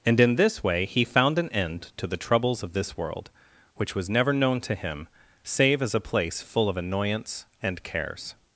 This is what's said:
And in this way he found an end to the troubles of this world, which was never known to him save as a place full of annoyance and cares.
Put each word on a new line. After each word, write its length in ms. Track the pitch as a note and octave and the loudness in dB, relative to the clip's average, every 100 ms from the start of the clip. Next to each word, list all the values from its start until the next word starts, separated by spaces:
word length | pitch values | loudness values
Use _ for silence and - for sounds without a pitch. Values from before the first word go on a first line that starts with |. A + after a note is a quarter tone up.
And 140 | - A#2 | 4 6
in 160 | A#2+ | 6
this 280 | A#2+ G#3+ - | 6 2 2
way 220 | G2 F2 | 0 0
he 180 | F#2+ B2+ | 0 0
found 340 | A#2 C3 C3+ D#3 | 2 2 4 2
an 120 | E3+ | -2
end 420 | G#2 F2 E2+ - - | -2 -2 -4 -10 -8
to 100 | F2+ | -6
the 100 | F2+ | -6
troubles 460 | - A#2 B2 A#2+ | 2 2 2 -2
of 100 | F2+ | -4
this 240 | F#2 G2 - | -4 -4 -4
world, 320 | D#2+ - - _ _ _ _ | -6 -6 -12 _ _ _ _
which 200 | - G#2 | -6 -4
was 140 | G2 F#2 | -4 0
never 240 | A2+ B2+ | 2 2
known 280 | C#3 C3 B2+ | 2 2 0
to 140 | - | -4
him 320 | G#2 F2 D2 - _ _ _ | -4 -4 -6 -12 _ _ _
save 380 | - - C3+ C#3 | -8 4 4 4
as 140 | B2 | 0
a 40 | G#2+ | -2
place 420 | - A2+ E2+ - | 0 0 0 -6
full 280 | - A2+ G#2 | -4 0 0
of 80 | F2+ | 0
annoyance 680 | F2 G2 G2+ G#2+ - - - _ | -2 -2 0 -2 -6 -14 -16 _
and 220 | F#2+ F2+ | -6 -6
cares. 520 | - E2 D2 - - - _ | -6 -6 -6 -10 -14 -18 _